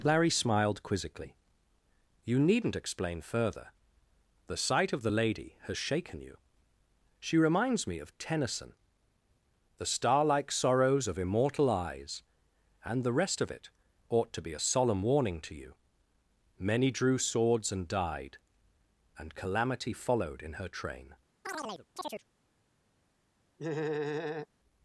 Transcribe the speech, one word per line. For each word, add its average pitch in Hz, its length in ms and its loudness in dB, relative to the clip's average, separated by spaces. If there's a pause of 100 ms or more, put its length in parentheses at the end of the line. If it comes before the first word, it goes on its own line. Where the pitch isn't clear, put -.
Larry 160 280 4
smiled 104 520 2
quizzically. 82 520 -6 (880)
"You 123 140 2
needn't 175 360 4
explain 87 460 -4
further. 110 500 -2 (760)
The 87 100 -4
sight 170 360 0
of 135 100 -4
the 110 80 2
lady 110 520 0
has 92 160 -6
shaken 143 420 -4
you. 65 180 -16 (840)
She - 180 0
reminds 185 480 4
me 87 140 -4
of - 180 -14
Tennyson:" 131 560 -4 (1040)
'The 90 80 -4
star 131 380 4
like 143 280 2
sorrows 131 540 4
of 87 120 -2
immortal 120 520 2
eyes,' 78 520 -4 (640)
and 123 200 -2
the 123 140 2
rest 185 240 0
of 110 100 -2
it - 180 -14 (380)
ought 113 240 2
to - 100 -10
be 78 120 -8
a 73 60 -10
solemn 117 440 2
warning 110 400 2
to - 140 -14
you, 67 180 -16 (880)
many 120 320 2
'drew 127 260 2
swords 117 540 0
and 92 160 -4
died,' 78 500 -4 (800)
and - 160 -14
calamity 113 600 -4
followed 82 500 -2
in 78 100 -12
her 110 140 -10
train. 65 480 -12 (3750)